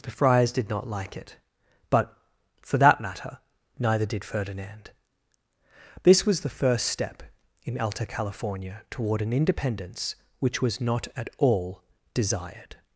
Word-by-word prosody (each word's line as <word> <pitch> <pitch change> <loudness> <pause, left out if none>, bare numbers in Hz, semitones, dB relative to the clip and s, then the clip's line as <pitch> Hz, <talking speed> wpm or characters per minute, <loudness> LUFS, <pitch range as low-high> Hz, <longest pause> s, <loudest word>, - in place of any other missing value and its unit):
The 120 - -9
friars 125 -1 +5
did 125 -4 -2
not 105 +3 -4
like 100 -2 -7
it, - - -14 0.5
but, - - +2 0.4
for - - -1
that - - +8
matter, - - -9 0.4
neither 110 -2 +1
did 105 -1 -5
Ferdinand. 100 0 -7 1.1
This 190 +3 +9
was 200 -6 +2
the 140 -5 -6
first 125 -4 +2
step - - -3 0.4
in 125 - -5
Alta 115 -1 -3
California 100 -1 -6
toward 110 -4 -2
an 110 +3 -3
independence 130 - -1 0.2
which 125 -1 0
was 120 -2 0
not 120 -1 -1
at 115 - -6
all 95 -9 +2 0.3
desired. 100 -7 -3
110 Hz, 140 wpm, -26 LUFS, 100-125 Hz, 1.1 s, This